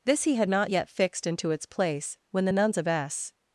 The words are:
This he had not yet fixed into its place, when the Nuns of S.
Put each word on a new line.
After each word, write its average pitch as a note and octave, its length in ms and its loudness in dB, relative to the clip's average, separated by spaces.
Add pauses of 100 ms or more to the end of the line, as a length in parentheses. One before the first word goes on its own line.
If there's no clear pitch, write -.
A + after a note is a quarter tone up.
This C#4+ 180 2
he D4 120 2
had A3 140 2
not G3 240 0
yet F#3+ 200 0
fixed - 360 -2
into E3+ 260 -2
its D#3 140 -4
place, D#3 520 -2 (140)
when F#3+ 140 0
the F#3+ 80 2
Nuns G3+ 260 2
of E3+ 100 -2
S. D3+ 440 -4 (220)